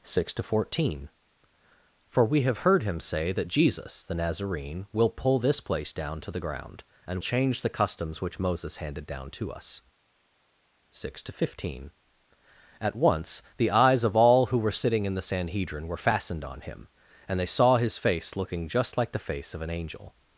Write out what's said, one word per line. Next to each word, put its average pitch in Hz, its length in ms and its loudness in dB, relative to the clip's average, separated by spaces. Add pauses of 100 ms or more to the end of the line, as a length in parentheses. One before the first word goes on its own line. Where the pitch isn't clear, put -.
Six - 300 -2
to - 100 -4
fourteen 107 680 0 (960)
For 120 180 4
we 139 160 2
have 123 180 0
heard 185 220 4
him 95 180 -2
say 82 340 -2
that 87 140 0
Jesus, - 540 2
the - 140 -6
Nazarene, 85 760 -2
will 110 200 4
pull 135 260 2
this 127 240 0
place 78 320 -2
down 78 280 -4
to - 100 -10
the 87 80 -4
ground 65 440 -8 (220)
and 90 160 -4
change 127 420 0
the 107 80 0
customs 82 500 -2
which 90 180 -4
Moses 87 380 -2
handed 73 300 -8
down 69 260 -10
to 98 180 -6
us." - 300 -10 (1080)
Six - 320 -10
to - 100 -10
fifteen 73 580 -6 (920)
At 104 140 -2
once 107 440 2 (160)
the 110 140 2
eyes 120 340 6
of 98 100 2
all 120 320 8
who 127 120 0
were 107 140 2
sitting 110 340 0
in 98 80 0
the 92 80 -2
Sanhedrin 87 680 -2
were 85 80 -4
fastened 90 480 0
on 65 160 -10
him, 55 280 -14 (380)
and 92 140 -2
they 90 60 0
saw 123 300 6
his 117 200 0
face 90 400 0
looking 87 320 -4
just - 300 0
like 120 140 -2
the - 140 -4
face 71 280 -6
of 80 80 -6
an 80 80 -4
angel. 82 440 -8 (220)